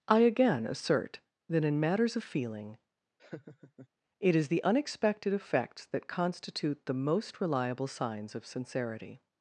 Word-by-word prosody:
I 220 0 +7
again 235 - +5
assert - - -1 0.3
that, 165 -1 +2
in 150 -1 +2
matters 205 +10 +2
of 235 - -2
feeling, 110 - -6 1.4
it 185 -3 +5
is 155 -3 +3
the 170 - +1
unexpected 210 -2 +1
effects 200 -1 -1
that - - -5
constitute 175 -4 -3
the 135 - -1
most 150 - -1
reliable 135 -6 -1
signs 110 -5 -6
of 115 -1 -9
sincerity. 125 -3 -6
155 Hz, 135 wpm, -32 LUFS, 125-200 Hz, 1.4 s, I